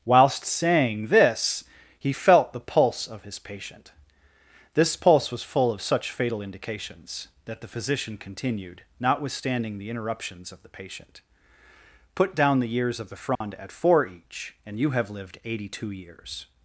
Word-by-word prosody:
Whilst 130 +3 +6
saying 135 -11 +2
this, - - +5 0.3
he 140 - -2
felt 135 - +6
the - - -9
pulse - - +2
of 110 -3 -14
his 100 -1 -10
patient. 100 -1 -14 0.8
This 160 0 +3
pulse 155 -10 +5
was 120 - -6
full 125 -4 +1
of 100 - -12
such - - -1
fatal 120 -4 -3
indications, 100 +1 -10 0.2
that 115 0 -10
the - - -13
physician 120 -3 -4
continued, 95 -2 -7 0.2
notwithstanding 125 -4 -2
the 100 +2 -11
interruptions 110 -6 -7
of - - -20
the - - -25
patient: - - -15 0.9
"Put 185 0 0
down 140 -3 +4
the 120 -2 -1
years 120 0 -2
of 110 -4 -10
the - - -14
Fronde 110 -7 -5
at 95 0 -15
four 165 -3 +4
each, 90 -2 -13
and 105 0 -11
you 150 +4 +1
have 120 -6 -1
lived 95 -3 -12
eighty 110 -3 -6
two 105 0 -8
years." 90 -3 -12
115 Hz, 160 wpm, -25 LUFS, 100-130 Hz, 0.9 s, Whilst